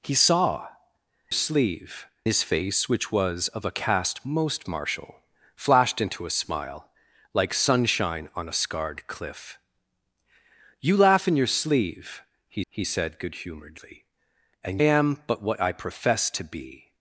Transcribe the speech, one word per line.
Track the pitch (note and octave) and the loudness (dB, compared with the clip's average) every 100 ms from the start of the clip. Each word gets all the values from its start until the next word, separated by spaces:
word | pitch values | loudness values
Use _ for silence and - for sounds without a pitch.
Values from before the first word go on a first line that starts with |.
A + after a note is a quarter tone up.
He | - | -2
saw, | C3+ - E3+ E3+ D#2 - - _ _ _ _ _ | 2 4 4 2 0 -10 -18 _ _ _ _ _
sleeve | - - D3+ A2+ D#2 E2+ - - _ A2+ | -6 0 2 2 0 -10 -18 -18 _ -2
his | G#2 | 0
face, | - E2 F#2+ - - | 0 0 0 -4 0
which | A#2 - | -2 0
was | G#2+ F#2 F2 - | 0 0 -2 -6
of | A2 | -4
a | F#2+ | -6
cast | - - G2 F#2 - | -4 0 0 0 -6
most | C3 D#3 D#3 - - | -4 -2 -2 -4 -6
martial, | D#2+ - - - - _ _ _ | -6 -4 -6 -10 -20 _ _ _
flashed | - - C3 B2 - | -6 4 6 6 0
into | G#2 - | -4 -4
a | E2 | -6
smile, | - - D#2 C2+ D2+ - _ _ _ _ | -6 -4 -4 -6 -12 -18 _ _ _ _
like | G#2 F#2+ | 0 0
sunshine | - - B2 A#2 - F#2 E2 D#2 | 0 4 4 4 2 -2 -2 -6
on | - E2 | -8 -6
a | |
scarred | - - D#2+ D#2 D2+ - | -4 -4 -4 -4 -6 -14
cliff. | - D#2 - - - _ _ _ _ _ _ _ _ _ _ - _ | -10 -10 -10 -18 -20 _ _ _ _ _ _ _ _ _ _ -20 _
"You | C3+ | 2
laugh | G3 G3 F#3+ - | 6 8 6 4
in | |
your | D3+ B2 | 2 2
sleeve," | - D#3 C#3+ F2+ - - - _ _ _ | 0 2 2 2 -4 -16 -18 _ _ _
he | - F#2 | -6 -6
he | - | -4
said | F#2+ - E2 D#2+ | -4 -2 -4 -4
good | F2+ | -10
humoredly, | - F2+ D#2 - D#2+ - - _ _ _ _ _ _ | -8 -12 -12 -16 -20 -20 -20 _ _ _ _ _ _
"and | - F#2+ | -6 2
am | D3+ D3 D3 C#3 - | 4 6 4 0 -4
but | A2+ | -2
what | G#2 A2 | -2 0
I | F#2 | 0
profess | F2+ F#2 - B2+ A2+ - | 0 -8 -2 0 2 0
to | - | -4
be. | D#2 E2 C2+ C2 _ _ | -8 -10 -12 -18 _ _